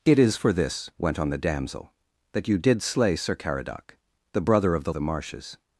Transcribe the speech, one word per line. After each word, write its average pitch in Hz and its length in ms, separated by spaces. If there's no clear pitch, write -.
'It 151 140
is 120 180
for 113 200
this,' 82 440
went 80 220
on 76 100
the 71 80
damsel, 71 540
'that 101 140
you 104 100
did 110 240
slay 107 360
Sir - 180
Caradoc, 67 640
the 104 80
brother 98 340
of 73 100
the 82 80
The 76 80
Marshes.' 76 560